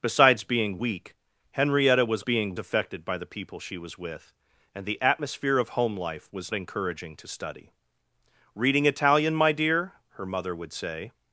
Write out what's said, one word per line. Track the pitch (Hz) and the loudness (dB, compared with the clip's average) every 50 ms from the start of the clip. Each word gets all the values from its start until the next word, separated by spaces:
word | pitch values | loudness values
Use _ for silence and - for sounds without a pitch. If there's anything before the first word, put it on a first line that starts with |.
Besides | - 117 - - 139 131 123 110 - | -2 -2 6 8 8 8 8 4 0
being | - 123 117 110 104 95 87 | -2 -2 0 0 -2 -2 -4
weak, | 120 120 101 90 _ - _ _ _ _ _ _ _ _ | -4 -4 -4 -6 _ -16 _ _ _ _ _ _ _ _
Henrietta | _ - 143 147 139 143 139 135 127 127 123 | _ 0 0 2 2 4 6 6 6 6 4
was | 113 113 101 | 2 0 -2
being | - 127 120 113 107 101 90 | 0 0 0 0 0 -2 -4
affected | 98 98 - - 110 101 _ - 87 80 | -6 -6 0 0 0 0 _ -8 -10 -6
by | - 92 87 | -6 -6 -6
the | 87 | -6
people | - - 104 98 - 92 85 | -10 -10 -12 -10 -10 -10 -12
she | - - 95 | -10 -10 -10
was | 87 85 85 - - | -10 -10 -12 -12 -10
with, | 87 85 80 73 - _ _ _ _ _ _ _ _ _ _ | -8 -8 -8 -10 -14 _ _ _ _ _ _ _ _ _ _
and | 101 104 | -10 -6
the | 104 107 - | -6 -6 0
atmosphere | 127 131 143 - 151 131 - - - 139 135 131 | 2 0 2 0 -4 -8 -8 -4 -2 0 2 2
of | 117 - | 0 0
home | - 127 123 113 107 95 | 0 0 0 0 0 -4
life | 90 82 80 76 - _ | -4 -6 -6 -8 -12 _
was | - 95 87 - 107 | -10 -10 -6 -4 -6
encouraging | 101 92 - - 104 95 90 85 - 90 80 78 | -6 -6 -6 -6 -4 -4 -4 -4 -6 -12 -14 -14
to | - - | -16 -16
study. | - - - - 78 73 73 - - _ _ _ _ _ _ _ _ _ _ _ _ _ _ _ _ _ | -16 -12 -10 -10 -10 -10 -12 -18 -20 _ _ _ _ _ _ _ _ _ _ _ _ _ _ _ _ _
"Reading | 101 117 135 135 143 147 | 0 0 2 4 4 4
Italian, | 147 139 - 147 143 147 151 151 160 160 | 4 2 4 4 6 6 6 4 2 2
my | 160 156 156 151 | 4 2 2 2
dear?" | 143 156 156 160 165 180 190 - _ _ _ _ | 2 0 0 0 0 -2 -6 -14 _ _ _ _
her | - 98 | -10 -6
mother | 92 95 92 87 92 87 | -4 -4 -4 -4 -4 -6
would | 82 85 78 - | -6 -8 -10 -10
say. | - 98 87 80 80 95 120 _ _ _ _ | -8 -8 -6 -6 -8 -10 -12 _ _ _ _